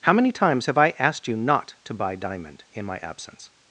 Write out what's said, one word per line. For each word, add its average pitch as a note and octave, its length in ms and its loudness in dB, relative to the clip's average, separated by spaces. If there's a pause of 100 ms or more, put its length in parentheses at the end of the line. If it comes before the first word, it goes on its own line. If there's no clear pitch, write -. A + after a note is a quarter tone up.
How E3+ 80 6
many B3 180 4
times D3 340 2
have C#3+ 140 2
I D#3 180 4
asked D3 300 0
you A2+ 100 -2
not B2+ 460 0
to - 100 -10
buy G2 220 -4
diamond F#2 480 -8 (100)
in G#2 120 -10
my F#2 180 -8
absence - 480 -16 (200)